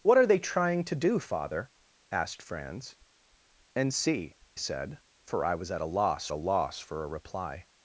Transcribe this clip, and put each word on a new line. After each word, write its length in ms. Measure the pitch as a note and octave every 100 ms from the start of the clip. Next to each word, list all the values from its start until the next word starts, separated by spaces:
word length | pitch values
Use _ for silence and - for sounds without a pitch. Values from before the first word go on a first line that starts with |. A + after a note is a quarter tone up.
What 140 | F#3+ B3+
are 80 |
they 140 | A#3+ F#3+
trying 440 | - F#3 F3 F3
to 100 | E3+
do, 240 | D3+ E3 A3+
father?" 500 | - D#2+ C#2+ D#2+ B2+ _ _ _ _
asked 300 | F#2+ E2 -
Franz." 540 | - E2 C#2 F#2 B2+ - _ _ _ _ _ _ _
And 200 | B2+ C3+
see," 400 | C3+ - C#3 D2+ _ - -
said, 440 | - C#2+ C#2+ D2 _ _ -
for 180 | G2+
I 100 | D#2
was 160 | F2 F2
at 120 | F2
a 140 | D#2+ F#2
loss 320 | G2+ D2 -
a 140 | D2+ E2+
loss 340 | F#2+ C#2+ -
for 220 | - D2+
a 80 | D2+
reply. 580 | D#2 - F#2+ F2 C#2+ - _